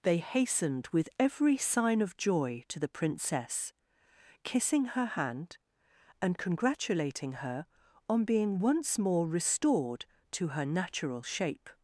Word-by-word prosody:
They 175 Hz, -3 st, +4 dB
hastened 165 Hz, -, +1 dB
with 165 Hz, -1 st, +2 dB
every 275 Hz, +2 st, +4 dB
sign 230 Hz, -3 st, +3 dB
of 195 Hz, -2 st, -2 dB
joy 135 Hz, -11 st, 0 dB
to -, -, -6 dB
the 150 Hz, -, -2 dB
Princess, 160 Hz, -2 st, -2 dB, 0.7 s
kissing 255 Hz, 0 st, +1 dB
her 255 Hz, -1 st, +1 dB
hand 140 Hz, -, -5 dB, 0.6 s
and 180 Hz, -2 st, +1 dB
congratulating 165 Hz, -, -1 dB
her 130 Hz, +5 st, -6 dB, 0.4 s
on 225 Hz, 0 st, +3 dB
being 210 Hz, -3 st, +2 dB
once 275 Hz, -, +2 dB
more 180 Hz, -5 st, +2 dB
restored 170 Hz, -, +2 dB, 0.3 s
to 175 Hz, -4 st, -2 dB
her 145 Hz, 0 st, -3 dB
natural 150 Hz, -5 st, -3 dB
shape. 120 Hz, -, -4 dB
180 Hz, 125 wpm, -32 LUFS, 150-235 Hz, 0.7 s, They